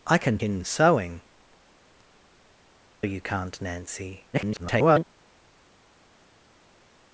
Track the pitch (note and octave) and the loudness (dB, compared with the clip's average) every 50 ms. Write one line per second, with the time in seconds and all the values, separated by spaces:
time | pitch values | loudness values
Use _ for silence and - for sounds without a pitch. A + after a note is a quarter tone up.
0 | _ - D#3+ F3 - C#3 A2 F#2+ A2+ G#2 G2+ F#2 F2+ - - - D#3 E3+ E3+ A#2+ | _ 2 0 2 2 0 0 0 0 -2 -2 -4 -4 -6 2 4 6 6 6 4
1 | F#2 F2 E2+ E2 - _ _ _ _ _ _ _ _ _ _ _ _ _ _ _ | 0 -4 -10 -14 -16 _ _ _ _ _ _ _ _ _ _ _ _ _ _ _
2 | - _ _ _ _ _ _ _ _ _ _ _ _ _ _ _ _ _ _ _ | -20 _ _ _ _ _ _ _ _ _ _ _ _ _ _ _ _ _ _ _
3 | - G2+ G2 F#2 - - G2+ F#2+ F#2 F#2 - - G2 F#2 F2 F2 F#2 - - - | -6 -6 -6 -6 -6 -4 -4 -4 -4 -6 -10 -10 -8 -8 -8 -8 -10 -12 -12 -12
4 | G2 F#2 F#2+ - - _ - - G2+ G#2 G#2+ - F2 E2+ - A2 - E3 D#3 D3+ | -12 -12 -14 -16 -18 _ -4 -4 -2 -2 -6 -6 -6 -2 2 4 6 6 4 4
5 | E3 _ _ _ _ _ _ _ _ _ _ _ _ _ _ _ _ _ _ _ | 2 _ _ _ _ _ _ _ _ _ _ _ _ _ _ _ _ _ _ _
6 | _ _ _ _ _ _ _ _ _ _ _ _ _ _ _ _ _ _ _ _ | _ _ _ _ _ _ _ _ _ _ _ _ _ _ _ _ _ _ _ _
7 | _ _ | _ _